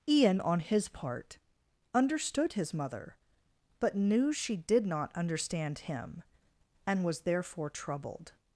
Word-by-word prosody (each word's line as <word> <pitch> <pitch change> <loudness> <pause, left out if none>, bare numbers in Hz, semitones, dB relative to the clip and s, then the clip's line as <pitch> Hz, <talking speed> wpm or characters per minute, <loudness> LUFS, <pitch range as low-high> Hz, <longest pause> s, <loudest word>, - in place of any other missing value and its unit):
Ian 240 -11 +7
on 170 -1 +2
his 205 +5 +1
part - - -8 0.6
understood 300 +4 +2
his 175 -6 -3
mother, 135 - -6 0.6
but - - +1
knew 220 +9 +4
she 245 -6 -1
did 210 +6 +3
not 155 -5 -3
understand 160 -3 -2
him, - - -8 0.6
and 195 -2 +2
was 165 -1 -1
therefore 175 -3 -2
troubled. 145 -1 -8
180 Hz, 125 wpm, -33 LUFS, 160-225 Hz, 0.6 s, Ian